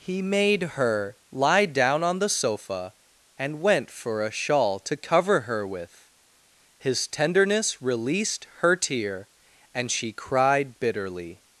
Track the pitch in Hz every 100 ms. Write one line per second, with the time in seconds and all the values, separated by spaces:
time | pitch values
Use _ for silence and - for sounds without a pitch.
0 | - 185 190 202 202 208 175 - 123 107
1 | 101 - _ 131 139 185 208 139 123 147
2 | 170 185 202 - 127 107 - 95 92 _
3 | _ _ _ - 139 151 190 175 117 -
4 | 120 110 107 - - 147 107 98 - 147
5 | - 165 185 185 113 110 98 92 85 -
6 | _ _ _ _ _ _ _ _ 135 123
7 | - - 156 185 196 214 214 - 127 120
8 | 117 180 214 - - - 170 180 - 131
9 | 101 95 101 _ _ _ _ 127 123 -
10 | 113 104 - 131 135 139 139 113 120 104
11 | 95 90 85 92 _ _